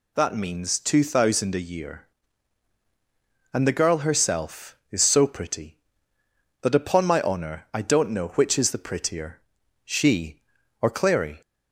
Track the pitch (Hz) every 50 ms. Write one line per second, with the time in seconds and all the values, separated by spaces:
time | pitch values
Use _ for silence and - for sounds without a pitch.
0 | _ _ _ - 151 123 - 113 98 90 87 87 87 87 - - _ - - 147
1 | 143 147 - 131 113 110 110 - 107 98 92 92 87 85 87 82 76 71 78 80
2 | _ _ _ _ _ _ _ _ _ _ _ _ _ _ _ _ _ _ _ _
3 | _ _ _ _ _ _ _ _ _ _ - 131 135 135 131 - 160 165 170 156
4 | 143 156 151 - - - 90 82 80 80 - - - - _ _ _ _ - 95
5 | - - - 143 143 139 - - 90 - - - 78 80 _ _ _ _ _ _
6 | _ _ _ _ _ _ _ _ _ _ _ _ - 170 147 143 - - - 185
7 | 185 180 170 160 - - 95 90 82 78 78 78 - _ - 110 104 - 147 151
8 | 151 - 113 98 87 85 - - 139 - - - 123 - - - _ - 95 87
9 | - - - 82 78 78 - _ _ _ _ _ _ _ _ _ _ - - -
10 | - 147 120 85 82 78 - _ _ _ _ _ _ _ _ _ - 117 - -
11 | - 190 180 113 85 76 71 - _ _ _ _ _ _